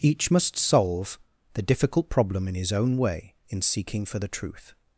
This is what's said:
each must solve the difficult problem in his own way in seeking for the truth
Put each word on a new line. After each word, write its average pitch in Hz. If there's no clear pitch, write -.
each 151
must -
solve 95
the 110
difficult 131
problem 95
in 92
his 92
own 120
way 98
in 95
seeking 104
for -
the 98
truth -